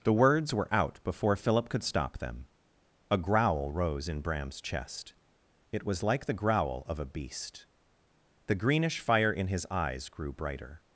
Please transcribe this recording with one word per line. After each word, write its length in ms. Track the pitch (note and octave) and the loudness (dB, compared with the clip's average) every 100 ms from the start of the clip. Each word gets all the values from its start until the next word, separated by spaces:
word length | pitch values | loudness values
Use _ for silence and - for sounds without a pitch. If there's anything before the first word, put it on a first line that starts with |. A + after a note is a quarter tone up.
The 100 | - | 4
words 380 | A2 C3 D3+ D3+ | 6 6 6 2
were 160 | A2 - | -2 2
out 280 | G#2+ D#2 - | 2 0 -2
before 320 | - - G#2+ | -8 0 2
Philip 340 | G2+ - A2+ A#2 | 2 4 2 2
could 140 | B2 | -4
stop 340 | - F2+ C2 - | -2 -2 -2 -4
them. 300 | A#1+ B1 - _ _ _ _ _ _ | -8 -8 -14 _ _ _ _ _ _
A 60 | G2+ | -2
growl 540 | F2 G#2+ A2+ D#2 C#2+ | 4 4 4 2 -2
rose 380 | D#2 F2 C#2+ D2+ | 0 0 0 -4
in 120 | D2 | -4
Bram's 380 | D2+ D#2 C2+ - | -2 -4 -4 -8
chest. 540 | - C#2+ - - - _ _ _ _ _ _ | -6 -6 -6 -12 -14 _ _ _ _ _ _
It 140 | G#2+ | -6
was 160 | G2+ F#2 | -2 0
like 240 | G#2 C3+ | 0 0
the 80 | - | -2
growl 500 | G2+ G#2 A2 D2 B1+ - | 0 2 2 2 -4 -6
of 120 | D2+ | -6
a 60 | |
beast. 640 | C#2 D2+ C2+ - - - - _ _ _ _ _ _ _ - | -4 -6 -8 -10 -14 -16 -20 _ _ _ _ _ _ _ -4
The 80 | |
greenish 440 | G2 A2+ D#3 E3 - | 0 2 2 2 -2
fire 320 | - A2+ A2 | 2 4 4
in 160 | F#2+ F#2 | 0 -2
his 200 | F#2 - | -2 -2
eyes 400 | F#2+ D2+ C2 - | -2 -2 -4 -10
grew 240 | - D2+ | -8 -8
brighter. 480 | C2+ D2+ C2+ B1+ D2 _ | -6 -6 -6 -12 -16 _